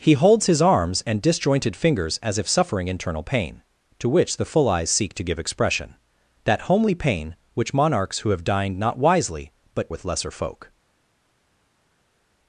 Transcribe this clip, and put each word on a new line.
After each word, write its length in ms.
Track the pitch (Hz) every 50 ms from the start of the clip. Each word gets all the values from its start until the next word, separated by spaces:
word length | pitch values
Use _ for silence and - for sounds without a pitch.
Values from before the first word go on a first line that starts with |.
He 120 | - 156 151
holds 340 | 123 156 196 226 220 -
his 160 | - 170 139 160
arms 400 | 185 175 104 85 85 92 - -
and 160 | 117 110 104
disjointed 540 | - 160 165 - - 143 135 139 - 113 92
fingers 420 | - - 165 151 98 82 80 - - -
as 160 | 113 101 107
if 100 | 98 -
suffering 380 | - 180 185 - - 95 87
internal 340 | 90 92 90 - 90 82 78
pain, 400 | 80 - 139 120 92 67 58 - _ _ _ _ _ _ _ _
to 100 | - 117
which 280 | 131 180 - - -
the 120 | - 104 -
full 180 | - 160 143
eyes 220 | 113 92 85 82 -
seek 240 | - - 110 92 -
to 100 | - 90
give 140 | 87 82
expression, 560 | 80 80 - - - 120 95 - 85 71 - - _ _ _ _ _ _ _ _ _ _
that 160 | 120 107 -
homely 340 | - - 180 208 226 220 180
pain 400 | 175 - 143 104 82 78 80 85 _ _ _ _
which 220 | 120 117 - -
monarchs 440 | 139 147 160 139 101 95 - - -
who 120 | - 110
have 120 | 98 85 85
dined 360 | - 101 98 98 98 95 92
not 180 | 104 117 -
wisely 540 | 123 127 160 190 180 123 - 82 76 69 - _ _ _ _ _
but 160 | 117 107 _
with 160 | 85 78 -
lesser 260 | 90 82 - - 76
folk. 420 | - - - - - _ - - _ _ _ _ _ _ _ _ _ _ _ _ _ _ _ _ _ _ _ _ _ _ _ _ _ _ _ _ _ _ _ _ _ _ _